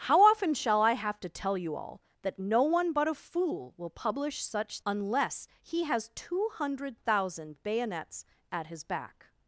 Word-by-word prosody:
How - - +8
often 415 -7 +8
shall 215 -4 +3
I 225 +1 +7
have 210 -3 -3
to 180 - -7
tell 195 +3 -2
you 170 -5 -3
all - - -10 0.2
that 195 0 -3
no 220 +6 +4
one 340 +3 +3
but 295 -1 +2
a 315 - +2
fool 315 - -3
will 170 -1 -8
publish 280 - -3
such 210 0 -3
unless 205 +6 0 0.2
he 335 0 -2
has 230 -6 -1
two 390 +5 -2
hundred 280 - -5
thousand 180 -8 0
bayonets 195 - -3 0.3
at 165 -3 -4
his 165 -2 -10
back? - - -7
220 Hz, 175 wpm, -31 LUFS, 190-295 Hz, 0.3 s, How